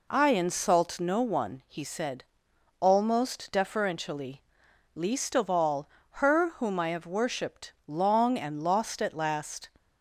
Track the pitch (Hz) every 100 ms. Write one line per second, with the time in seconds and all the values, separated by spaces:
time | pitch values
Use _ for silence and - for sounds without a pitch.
0 | _ 262 294 208 175 - - 170 170 -
1 | 175 202 247 160 104 131 _ - 143 -
2 | 151 127 - _ _ _ _ _ 185 196
3 | 220 233 254 - - 196 190 220 202 165
4 | - 143 131 139 _ _ _ _ _ 156
5 | 180 262 - 277 196 180 156 143 - -
6 | _ - 277 311 349 - 226 185 165 170
7 | 170 190 240 - - _ - _ - 156
8 | 196 220 240 254 147 151 165 196 220 -
9 | 214 156 156 151 - - - _ _ _